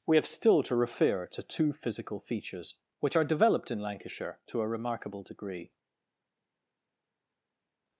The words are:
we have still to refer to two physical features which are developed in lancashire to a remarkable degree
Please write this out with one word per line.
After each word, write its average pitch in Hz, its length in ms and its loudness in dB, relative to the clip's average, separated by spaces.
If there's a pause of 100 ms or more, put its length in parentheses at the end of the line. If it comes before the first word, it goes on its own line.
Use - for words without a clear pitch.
we 160 100 6
have 151 80 4
still 185 380 4
to 123 120 0
refer 117 520 2
to - 160 -10
two 156 300 0
physical 110 460 -6
features - 600 -6 (220)
which 151 160 0
are 156 80 4
developed 156 460 2
in 110 100 -4
lancashire 98 680 -8
to 117 160 -4
a 107 60 0
remarkable 113 560 -6
degree 92 480 -10 (2250)